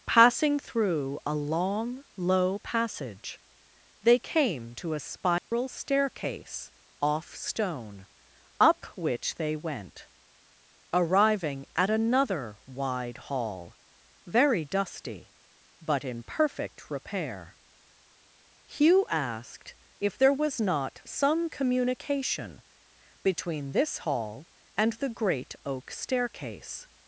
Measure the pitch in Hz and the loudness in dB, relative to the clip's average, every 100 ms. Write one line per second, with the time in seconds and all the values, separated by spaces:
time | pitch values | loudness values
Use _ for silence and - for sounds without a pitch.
0 | - 233 240 - 302 285 - 233 208 160 | 4 8 8 6 0 0 -2 0 2 2
1 | 135 139 - 151 147 160 185 202 233 254 | 0 -2 -2 -2 0 0 0 -2 -4 -8
2 | - - 180 185 185 196 - 233 233 - | -12 -4 2 4 2 -2 -2 -2 -2 -4
3 | 131 95 - - _ _ _ _ _ _ | -8 -8 -14 -14 _ _ _ _ _ _
4 | 226 240 - 330 254 139 117 120 170 151 | 6 6 4 2 2 0 -6 -8 -4 -4
5 | - - 180 175 _ 233 262 - - 277 | -6 -2 2 2 _ -2 -2 -8 -2 0
6 | 277 - 151 90 - - - _ _ _ | 0 -2 -6 -6 -10 -14 -14 _ _ _
7 | 151 151 - - - - 196 147 110 101 | 0 0 -4 -10 -6 -2 -2 -2 -8 -12
8 | 95 _ _ _ _ _ 254 - - - | -16 _ _ _ _ _ 4 4 -4 -4
9 | 160 120 - - 156 156 160 127 92 - | 0 0 -4 -4 -4 -2 -4 -6 -10 -14
10 | - _ _ _ _ _ _ _ _ 170 | -20 _ _ _ _ _ _ _ _ 0
11 | 165 190 214 208 156 139 139 - 190 220 | 4 6 6 4 -2 -4 -4 0 2 2
12 | 226 254 269 170 117 104 - 131 135 127 | 2 2 2 -2 -4 -10 -12 -4 -2 -2
13 | 123 120 - 139 113 92 87 - _ _ | -4 -8 -4 -2 -2 -4 -10 -16 _ _
14 | _ _ - 214 285 202 151 190 190 - | _ _ 0 2 4 2 0 -2 -2 -6
15 | 135 95 - _ _ _ _ _ 156 139 | -10 -10 -14 _ _ _ _ _ -2 -2
16 | 135 120 - - 302 - 104 - - 147 | -2 -8 -8 0 0 0 -8 -8 -8 -8
17 | - 202 147 98 82 - _ _ _ _ | -4 -4 -4 -6 -12 -18 _ _ _ _
18 | _ _ _ _ _ _ _ - 302 370 | _ _ _ _ _ _ _ 2 6 6
19 | - 165 131 113 - - - - _ _ | 4 -2 -2 -4 -10 -18 -20 -20 _ _
20 | 202 - 262 277 302 - 202 151 135 - | -4 4 4 4 0 0 0 2 -2 -8
21 | - - 277 320 339 - 262 254 247 254 | -14 0 2 2 -2 -2 0 2 0 -2
22 | - 285 262 - 107 76 _ _ _ _ | -2 -2 -2 -4 -6 -12 _ _ _ _
23 | - - 196 180 175 156 139 165 302 - | -20 -2 -2 0 -4 -4 -2 0 0 -2
24 | - 131 107 110 160 _ _ - 220 220 | -2 -2 -2 -8 -16 _ _ 0 0 0
25 | 269 226 208 139 - - 143 131 - - | -6 -2 -2 -2 -4 -10 -6 -6 -6 -14
26 | - 254 247 - 120 95 - - - _ | -4 -2 -2 -6 -10 -10 -12 -14 -16 _